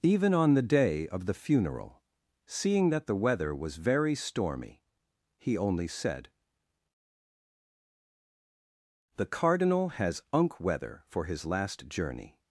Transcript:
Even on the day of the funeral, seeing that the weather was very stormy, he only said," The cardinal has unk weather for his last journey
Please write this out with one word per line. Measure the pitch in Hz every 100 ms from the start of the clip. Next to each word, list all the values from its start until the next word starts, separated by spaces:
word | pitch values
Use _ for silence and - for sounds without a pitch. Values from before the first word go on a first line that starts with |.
Even | 165 202 202
on | 175 160
the | 139
day | 120 143 120 76 78
of | 90 90
the |
funeral, | 98 - 143 85 62 50 - _ _ _ _ _
seeing | - 196 202 180
that | 156
the | -
weather | 101 117 113 76
was | 71 78
very | 76 90 139 151
stormy, | 143 - - 90 67 55 - _ _ _ _ _ _
he | -
only | 101 101 87 85
said," | - 107 65 - _ _ _ _ _ _ _ _ _ _ _ _ _ _ _ _ _ _ _ _ _ _ _ _ _ _ _ _ -
The | 101
cardinal | - 165 180 180 180 185
has | - 92 82 _
unk | 147 170 -
weather | 90 78 58 - _
for | 92
his | 82 78
last | 80 92 98 - 71
journey | 85 78 60 50 _ _